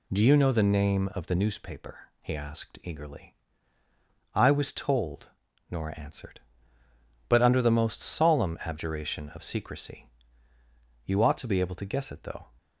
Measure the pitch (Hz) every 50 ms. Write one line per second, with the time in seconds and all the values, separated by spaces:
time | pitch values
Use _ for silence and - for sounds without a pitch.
0 | _ _ - 98 107 127 147 143 139 135 123 113 101 101 101 101 101 101 98 98
1 | 95 95 - 101 98 - 90 87 101 107 - - - - 80 69 - - - -
2 | - _ _ _ _ - 80 73 73 73 76 - - _ - - - 90 80 73
3 | 73 71 69 69 - - _ _ _ _ _ _ _ _ _ _ _ _ _ _
4 | _ _ _ _ _ _ _ 104 113 135 143 143 143 - - - - - 139 123
5 | 92 76 71 - - - _ _ _ _ _ _ _ _ 90 82 78 78 - -
6 | 76 71 - - - - - - _ _ _ _ _ _ _ _ _ _ _ _
7 | _ _ _ _ _ _ 120 117 120 123 123 127 120 117 113 113 113 113 - -
8 | - - - - 156 170 160 135 101 85 82 - - 85 78 78 - 80 80 78
9 | 76 - - - 76 73 - 87 - - - 110 - - - - - - - -
10 | - - _ _ _ _ _ _ _ _ _ _ _ _ _ _ _ _ _ _
11 | _ - 98 98 110 131 151 - - 113 101 92 90 90 90 - 101 98 - 135
12 | 135 - - - - - - - - - _ _ _ _ _ _